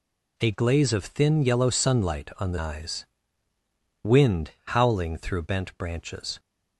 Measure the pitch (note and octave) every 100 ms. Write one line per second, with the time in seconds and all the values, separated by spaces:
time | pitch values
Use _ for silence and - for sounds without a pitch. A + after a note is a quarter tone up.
0 | _ _ _ _ A#2 G#2 A#2+ C#3 C#3+ G#2+
1 | - - D3 D#3 B2+ B2 B2+ - C3 B2+
2 | F2+ D2+ C#2+ - F#2+ F2 D#2+ D#2 D#2+ -
3 | - _ _ _ _ _ _ _ _ _
4 | G#2 C3 C#3 F2 D#2+ _ - A#2+ B2 G#2
5 | E2 D#2+ - F2+ D#2 F#2+ F#2 _ F2 E2+
6 | - - - - _ _ _